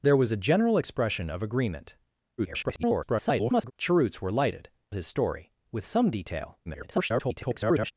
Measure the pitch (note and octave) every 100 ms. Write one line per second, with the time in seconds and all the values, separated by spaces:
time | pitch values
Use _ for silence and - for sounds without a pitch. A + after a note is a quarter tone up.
0 | C#3 C#3 A#2+ G#2+ G2 F3+ A#3 G#3 - -
1 | A2 - E2 F2+ G#2+ A#2+ A#2+ D2+ - -
2 | _ _ _ - G#2 - - - A#3+ F#2+
3 | - A2+ - A2+ G#2+ B3 A#2 _ - F3
4 | A2+ - F#2+ A2+ C3+ - - _ _ G2+
5 | - - G#2 D2+ - _ _ A2+ - A3+
6 | A#3 G#2+ F2 E2 - - E2+ D2 - -
7 | - A#2 B2 A#2 - - G#2+ D#3+ A#2